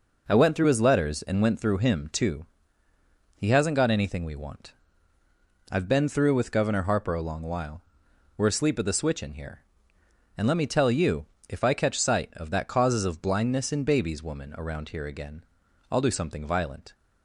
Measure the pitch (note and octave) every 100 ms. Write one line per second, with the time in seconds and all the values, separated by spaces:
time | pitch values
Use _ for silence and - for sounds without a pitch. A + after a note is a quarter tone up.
0 | _ _ - G#2+ D#3+ D#3 D#3+ A#2 A#2 B2
1 | D2+ D2 - F#2+ A2 G2+ A2 F#2+ B2+ E2+
2 | D2+ - A#2 C#2+ D2+ _ _ _ _ _
3 | _ _ _ _ G#2 C3+ D#3 C#3 B2 G#2+
4 | G2 F#2 E2 D2 D2 D#2+ - _ _ _
5 | _ _ _ _ _ _ - F#2+ F#2 C3+
6 | D3 C#3+ C#3+ C3 A#2 A2 G#2+ G2+ F2+ G#2
7 | - E2+ D#2+ D#2+ D#2+ F2 D2+ D#2 _ _
8 | _ _ _ - G#2+ - D3+ B2+ G2 -
9 | D#3 D#3+ C#2+ D2+ C#2+ - _ _ _ _
10 | _ _ _ - A2 E3+ D3+ D#3 C3 B2
11 | E3+ D2+ - _ - - A#2 C#3+ C#3 -
12 | - A2 C#2 - E2 F#2+ - B2+ B2+ A#2+
13 | F#2+ D#2+ F#2+ G2 A#2+ C3 C3 D3 C#3 C#3+
14 | E2 D2 D#2+ C#2+ C#2 D2+ D#2+ D#2 D2+ E2
15 | D2 D2 D2 D#2 _ _ _ _ _ B2
16 | C3+ - D#2+ D2+ D2+ F2+ D2+ C#2 - _
17 | _ _